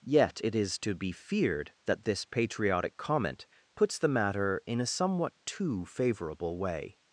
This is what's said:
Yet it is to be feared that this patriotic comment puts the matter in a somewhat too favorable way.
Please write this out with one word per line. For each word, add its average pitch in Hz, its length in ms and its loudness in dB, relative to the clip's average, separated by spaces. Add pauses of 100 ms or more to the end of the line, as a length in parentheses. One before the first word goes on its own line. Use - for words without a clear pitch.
Yet 131 380 4
it 110 140 0
is 101 240 0
to 104 160 -2
be 90 160 -2
feared 87 600 -2 (120)
that - 180 0
this 104 220 0
patriotic 101 720 0
comment 104 500 -2 (280)
puts - 240 2
the 160 80 2
matter 101 580 2
in 117 140 -2
a 123 80 0
somewhat 180 460 0 (120)
too 117 400 -4
favorable 87 720 -2
way. 85 420 -4 (140)